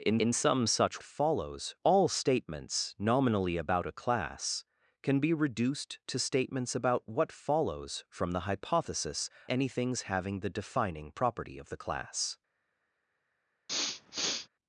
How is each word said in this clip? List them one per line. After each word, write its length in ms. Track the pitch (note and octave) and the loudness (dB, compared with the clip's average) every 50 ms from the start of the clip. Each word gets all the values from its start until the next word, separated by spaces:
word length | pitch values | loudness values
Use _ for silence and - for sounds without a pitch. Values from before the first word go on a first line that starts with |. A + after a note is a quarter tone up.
| - | 4
In 140 | G2+ G#2+ A2+ | 4 4 4
in 140 | A2 A#2 | 4 2
some 360 | A#2 - - D3+ C3 C3 A#2+ | 2 2 2 2 4 4 2
such 340 | G#2+ - - A2 F#2 - - | 2 4 4 4 2 2 -6
follows, 720 | - - - - C#3+ D#3+ D3+ G#2+ D#2 D2 C#2+ C#2+ - - - _ _ | -14 -14 -4 -2 0 2 2 0 -2 -4 -6 -8 -10 -12 -12 _ _
all 240 | D#3 F3+ G3 F#3 | 6 6 6 6
statements 880 | D3 - - - C3+ C3 B2 - - D#2 C#2+ C2 - - - - - - | 4 2 2 2 4 2 2 0 -4 -10 -10 -8 -6 -4 -4 -4 -4 -6
nominally 600 | - G2 A2 A#2+ C#3 C3+ B2 A2 G2+ F#2+ F2+ E2+ | 0 2 4 4 4 4 4 4 4 2 2 0
about 280 | E2 D#2 D2+ F#2 F2+ E2 | 0 0 2 0 0 0
a 60 | D#2 | -2
class 720 | - - - B2 A#2+ A2+ E2 C2 C#2 - - - - - - _ _ _ _ _ _ _ | -8 -4 -2 0 0 0 0 -4 -6 -8 -6 -6 -6 -6 -10 _ _ _ _ _ _ _
can 180 | - C#3 C3+ C#3 | 0 2 2 4
be 140 | C#3 D#3+ E3+ | 4 2 2
reduced 680 | D3 D#3 C#3+ G#2+ A2+ A#2+ C3 D3 - - _ - - _ | 2 0 0 0 0 0 0 0 -4 -8 _ -14 -14 _
to 100 | - - | -6 -4
statements 560 | B2+ - - - C3 C3 - - C3 B2 - - | -4 -2 0 0 0 0 0 -2 -4 -4 -2 -4
about 340 | B2+ A#2 B2+ B2 - _ | 0 2 2 2 2 _
what 240 | - A2 C3 D#3+ - | -4 -2 -2 -2 -2
follows 720 | - - - - D3 D#3+ D3 G2 D2+ C#2+ C#2+ C#2 - - - _ | -2 -8 -2 0 2 2 2 0 -2 -4 -6 -8 -10 -10 -12 _
from 220 | - - F#2+ F2 | -4 -2 -2 0
the 80 | F2 F2+ | 0 -2
hypothesis 920 | F2 G2 G2 - - - E3+ E3 - - - - - D#2 D2 - - - - - - - | 0 -2 -4 -4 -2 0 0 0 0 0 -6 -4 -4 -4 -4 -6 -8 -8 -10 -18 -4 -2
anything's 540 | B2+ B2+ C#3 B2 - B2 B2 B2 B2+ - | 0 0 0 0 0 -2 -2 0 -2 -4
having 380 | - - G2 F#2 F2+ G2 G2+ F#2+ | -2 -2 -2 0 0 -2 -4 -2
the 80 | F2+ G2 | -4 -4
defining 640 | E2+ G#2 G2 - - C3+ A2+ F#2+ D#2+ D2+ D2+ D2+ | -4 -4 -8 -2 -2 0 0 0 -4 -6 -10 -12
property 460 | - - B2+ A#2+ G#2+ - D2 B1+ C2+ | -4 0 0 0 0 -2 -10 -10 -12
of 120 | C2+ C#2 - | -14 -10 -12
the 80 | D#2+ | -12
class. 600 | - - - D#2 C2+ B1 - - - - - - _ _ _ _ _ _ _ _ _ _ _ _ _ _ _ _ _ _ _ _ _ _ _ _ _ _ - - - - - - - _ - - - - - - - - _ _ _ _ | -8 -6 -4 -4 -4 -6 -6 -6 -6 -6 -6 -8 _ _ _ _ _ _ _ _ _ _ _ _ _ _ _ _ _ _ _ _ _ _ _ _ _ _ -6 -4 -2 -2 -2 -6 -8 _ -10 -6 -4 -2 -2 -2 -4 -8 _ _ _ _